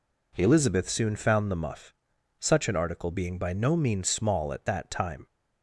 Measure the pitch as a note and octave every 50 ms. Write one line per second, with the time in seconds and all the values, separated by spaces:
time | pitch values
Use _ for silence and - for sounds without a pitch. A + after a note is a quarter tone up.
0 | _ _ _ _ _ _ _ - F2 A2 D3+ E3 C#3+ A#2 F2 F#2 F2+ - - -
1 | A2+ G#2+ G#2+ - - A#2 A2 G#2+ G#2 G2+ F#2+ E2+ D#2+ D2 - - - - _ _
2 | _ _ _ _ _ _ _ _ - - D#3+ D3+ - - G#2 D#2 E2+ E2 E2+ _
3 | - F2 E2+ F#2 F2+ F2 F2+ F2+ G2 F2+ F2+ G2 A2+ C3+ E3+ E3+ D3+ A#2+ G#2+ F#2+
4 | F2+ - - - A2 A2 G2 E2 D2+ D2 C2+ - _ - G2+ E2+ - _ - -
5 | G2 F2 D2+ C2+ - _ _ _ _ _ _ _